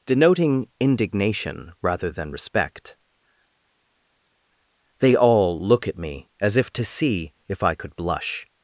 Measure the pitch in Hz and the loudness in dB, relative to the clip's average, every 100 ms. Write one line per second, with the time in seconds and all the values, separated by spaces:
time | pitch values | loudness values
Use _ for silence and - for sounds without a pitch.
0 | - 131 160 180 160 135 - _ 139 120 | 0 4 4 4 2 0 -4 _ 0 2
1 | 104 101 104 104 80 - 69 - 90 90 | 0 0 0 -2 -6 -10 -16 -6 -4 -2
2 | 90 80 76 71 - 110 78 - - _ | -6 -6 -10 -8 -4 -2 -4 -8 -20 _
3 | _ _ _ _ _ _ _ _ _ _ | _ _ _ _ _ _ _ _ _ _
4 | _ _ _ _ _ _ _ _ _ _ | _ _ _ _ _ _ _ _ _ _
5 | 131 123 123 113 90 82 95 120 - - | 2 6 6 6 2 0 2 2 2 -8
6 | 82 69 - _ 104 113 - - 113 - | -10 -10 -16 _ 0 0 -2 -4 -4 0
7 | 151 95 78 _ - 98 92 82 78 - | 0 -2 -6 _ -10 -2 -2 -2 -10 -6
8 | 85 76 - - - _ | -4 -4 -6 -10 -14 _